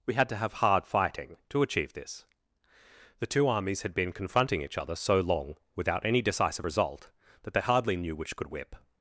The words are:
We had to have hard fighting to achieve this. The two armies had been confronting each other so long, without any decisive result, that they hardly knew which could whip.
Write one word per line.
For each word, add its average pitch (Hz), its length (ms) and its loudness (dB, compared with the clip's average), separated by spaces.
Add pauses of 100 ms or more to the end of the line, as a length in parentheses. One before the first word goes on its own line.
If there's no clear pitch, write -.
We - 100 -2
had 131 140 2
to 113 60 -4
have 107 180 -4
hard 98 340 4
fighting 87 500 -2 (120)
to 143 120 0
achieve 85 320 -2
this. - 320 -14 (920)
The 117 80 -4
two 143 200 4
armies 101 360 0
had 92 100 -6
been 90 180 0
confronting 98 520 0
each - 140 -6
other 76 180 -4
so 98 240 4
long, 80 380 0 (180)
without 87 300 -2
any 117 180 2
decisive 92 440 0
result, 80 460 -2 (340)
that - 120 -12
they 101 60 4
hardly 117 360 2
knew 85 180 -4
which 80 200 -8
could 73 160 -8
whip. 71 240 -10 (260)